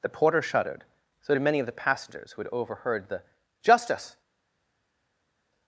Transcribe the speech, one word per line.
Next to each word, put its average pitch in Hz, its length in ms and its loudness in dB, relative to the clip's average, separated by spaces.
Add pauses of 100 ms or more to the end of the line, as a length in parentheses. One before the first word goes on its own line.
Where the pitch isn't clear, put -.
The - 80 -6
porter 160 320 2
shuddered, - 420 -2 (380)
so 147 140 0
did 135 80 2
many 147 180 2
of 131 60 -2
the 117 80 -8
passengers - 600 -4
who 87 100 -10
had 85 80 -8
overheard 110 580 -4
the. 95 140 -6 (380)
Justice! - 540 2 (1500)